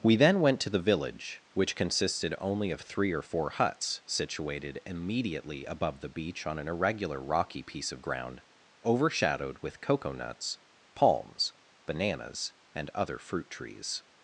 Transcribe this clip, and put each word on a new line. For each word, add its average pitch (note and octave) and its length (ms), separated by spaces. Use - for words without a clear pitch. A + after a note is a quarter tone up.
We A2+ 120
then E3 240
went C#3+ 220
to - 100
the G2 80
village, D#2 640
which F#2+ 220
consisted F2+ 640
only G2+ 320
of D2 100
three G2+ 300
or D#2 100
four D#2 300
huts, - 560
situated D2 760
immediately E2+ 800
above D#2 340
the D2 100
beach D#2+ 380
on D#2 100
an D2+ 100
irregular F2 540
rocky D2 400
piece - 300
of C2+ 100
ground B1+ 420
overshadowed F2+ 720
with - 240
cocoa C3+ 320
nuts, B1 440
palms, - 580
bananas, D2+ 680
and D2+ 200
other F2+ 240
fruit - 320
trees. G#1 520